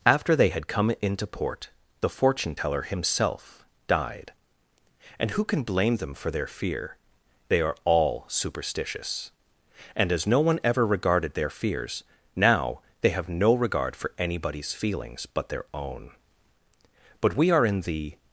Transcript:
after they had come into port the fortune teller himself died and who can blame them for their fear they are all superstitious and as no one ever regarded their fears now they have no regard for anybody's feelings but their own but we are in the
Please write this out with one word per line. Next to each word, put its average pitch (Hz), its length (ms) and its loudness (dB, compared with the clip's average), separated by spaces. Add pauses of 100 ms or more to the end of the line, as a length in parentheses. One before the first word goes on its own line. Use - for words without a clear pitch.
after 147 300 4
they 117 140 6
had - 180 -4
come 107 340 0
into 101 260 -2
port - 420 -6 (320)
the 87 80 0
fortune 131 460 0
teller 71 300 -2
himself - 840 -4 (200)
died 69 440 0 (880)
and 120 120 0
who 214 120 -2
can 160 200 0
blame 107 340 2
them 71 180 -6
for - 160 -6
their 73 160 -4
fear 78 500 -6 (520)
they 87 120 4
are 78 220 0
all 78 460 2
superstitious - 1000 -6 (680)
and 92 160 2
as 85 120 0
no 113 140 4
one 165 240 2
ever 120 240 2
regarded 90 480 2
their 73 140 -2
fears 67 560 -6 (280)
now 92 460 2 (220)
they 113 80 4
have 87 180 -2
no 92 260 4
regard 90 440 -2
for - 200 -6
anybody's 82 560 -4
feelings 65 540 -4
but - 220 -4
their 65 240 -6
own 65 380 -8 (1080)
but 98 160 2
we 165 160 4
are 151 140 6
in 101 160 2
the 78 340 -6 (180)